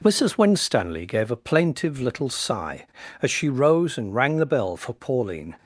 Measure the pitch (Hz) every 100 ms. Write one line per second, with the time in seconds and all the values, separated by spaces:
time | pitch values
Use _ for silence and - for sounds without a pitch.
0 | 214 - 240 - 208 196 - 123 87 80
1 | 90 113 110 120 - 156 170 131 165 135
2 | 123 - 135 - - 107 80 69 - -
3 | - - 131 - 151 131 147 165 170 131
4 | 104 107 139 156 151 143 95 85 - -
5 | - 127 104 82 78 -